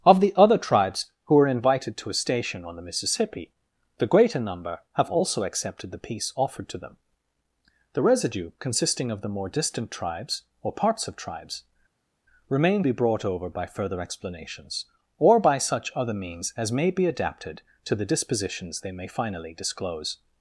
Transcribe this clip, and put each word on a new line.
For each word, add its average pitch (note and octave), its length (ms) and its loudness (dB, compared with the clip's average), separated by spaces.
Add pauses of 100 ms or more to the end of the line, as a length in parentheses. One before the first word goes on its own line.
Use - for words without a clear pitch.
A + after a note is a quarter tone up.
Of F#3+ 160 10
the G3 160 4
other G#3+ 220 8
tribes - 540 0 (140)
who D3+ 100 6
were C#3+ 120 8
invited B2+ 500 2
to - 120 -10
a F#2+ 60 -6
station A2+ 500 -4
on E2+ 100 -12
the E2+ 60 -12
Mississippi F2+ 680 -4 (480)
the A#2+ 80 2
greater A3 320 6
number F2 400 -6 (140)
have - 180 0
also E3 320 0
accepted F#2 480 -6
the - 80 -12
peace - 360 -8
offered C3 340 -4
to - 100 -10
them. - 180 -16 (960)
The B2+ 80 -2
residue, C3+ 560 2
consisting B2+ 540 -2
of G2+ 100 -6
the A2 80 -6
more G2+ 180 -6
distant A#2+ 440 -4
tribes F2 500 -8 (220)
or G#2 100 -4
parts - 340 -2
of - 80 -12
tribes, D#2+ 500 -12 (840)
remain F3 340 2
be C#3 100 2
brought A2+ 320 2
over F#2 240 -2
by F2 160 -6
further F#2 380 -4
explanations, - 800 -10 (340)
or A3 220 8
by D3 160 4
such - 400 -4
other A#2+ 180 -2
means F2+ 440 -8
as A2+ 120 -2
may C#3+ 200 2
be F#3 160 0
adapted E2+ 560 -4 (240)
to A#2+ 100 0
the G2+ 100 -2
dispositions G2 760 -4
they F#2+ 100 -8
may F2+ 160 -10
finally F2 480 -6
disclose. E2 640 -6 (220)